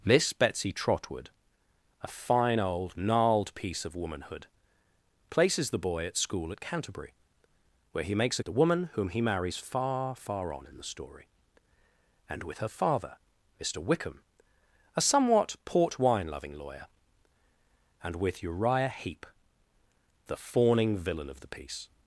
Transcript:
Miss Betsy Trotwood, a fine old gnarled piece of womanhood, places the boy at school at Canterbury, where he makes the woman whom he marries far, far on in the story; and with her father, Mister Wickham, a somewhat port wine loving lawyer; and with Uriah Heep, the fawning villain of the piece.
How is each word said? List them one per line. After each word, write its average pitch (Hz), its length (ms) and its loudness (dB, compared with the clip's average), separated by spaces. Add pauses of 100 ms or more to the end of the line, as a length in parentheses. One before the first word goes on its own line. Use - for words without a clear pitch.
Miss 131 300 6
Betsy 104 380 2
Trotwood, - 580 -2 (720)
a - 60 -10
fine 120 520 2
old 90 380 -2
gnarled 110 560 2
piece - 320 -8
of 87 100 -10
womanhood, 80 520 -10 (840)
places 170 400 2
the 117 80 -2
boy 85 300 -2
at - 100 -6
school 82 340 -2
at - 120 -10
Canterbury, - 500 -8 (800)
where 80 140 -2
he 101 100 -2
makes 117 300 2
the 85 60 -6
woman 170 420 4
whom 98 160 0
he 113 120 0
marries 92 360 0
far, 131 580 -4
far 95 360 -6
on 71 140 -10
in - 100 -18
the - 80 -16
story; - 440 -14 (1000)
and - 140 -6
with 76 160 -8
her 110 100 -2
father, 139 500 0 (420)
Mister - 200 -6
Wickham, 95 440 -2 (720)
a 165 60 2
somewhat 240 600 4
port 170 360 2
wine 117 260 4
loving 73 320 -8
lawyer; 69 300 -12 (1120)
and 85 140 -6
with 92 260 -2
Uriah 117 500 0
Heep, - 320 -10 (1000)
the - 100 -6
fawning 113 640 4
villain 80 320 -4
of 69 120 -14
the - 60 -18
piece. - 420 -12 (180)